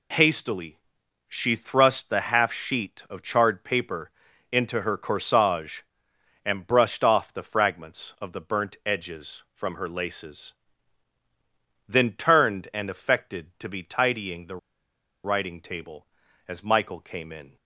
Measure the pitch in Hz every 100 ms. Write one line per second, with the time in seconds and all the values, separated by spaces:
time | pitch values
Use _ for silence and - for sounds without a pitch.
0 | _ - 160 147 - 95 82 _ _ _
1 | _ _ _ - 120 113 - 135 131 131
2 | - 104 101 120 117 - - 131 98 -
3 | - 98 - 123 113 95 - 127 120 87
4 | 78 _ _ _ _ 123 120 117 101 101
5 | - 101 - 120 101 85 78 - _ _
6 | _ _ _ _ 104 98 87 120 117 -
7 | 120 107 - - - 110 101 80 80 -
8 | - - 98 90 80 107 101 - 107 98
9 | 85 80 71 - _ _ 98 85 90 90
10 | 87 - 80 71 - _ _ _ _ _
11 | _ _ _ _ _ _ _ _ - 120
12 | 120 98 - 160 127 95 - 107 101 92
13 | - 127 _ 92 80 _ 101 95 87 -
14 | 127 117 95 87 85 92 _ _ _ _
15 | _ _ 98 101 95 85 - 87 78 76
16 | _ _ _ _ - 90 110 110 101 87
17 | - 90 80 80 69 64